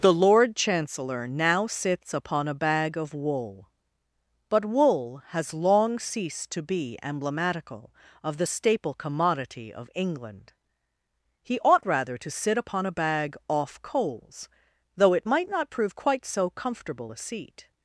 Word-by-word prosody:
The 190 - +9
Lord 210 +7 +7
Chancellor 140 - -1
now 165 - +3
sits 185 -5 -2
upon 150 0 -2
a 150 - -3
bag 155 +2 +1
of 155 -2 -5
wool; 125 -11 -5 0.8
but 215 0 +3
wool 210 - +3
has 165 -2 -4
long 205 +8 +4
ceased 195 -9 -5
to 170 - -5
be 150 - -4
emblematical 145 -3 -4 0.3
of 155 -1 -4
the 175 - 0
staple 220 - +1
commodity 145 -7 -2
of 120 +2 -14
England. 140 - -6 0.9
He 245 -1 -3
ought 345 +5 +6
rather 130 -2 0
to 155 - -11
sit 215 +8 0
upon 195 -5 -2
a 190 - -2
bag 155 -3 -1
off 145 -2 -2
coals, - - -5 0.5
though 195 0 +7
it 215 +5 0
might 315 - +1
not 325 -7 -1
prove 210 -8 -2
quite 275 -3 0
so 190 -3 -1
comfortable 180 - -8
a 110 - -14
seat. 230 - -10
165 Hz, 150 wpm, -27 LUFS, 145-210 Hz, 0.9 s, The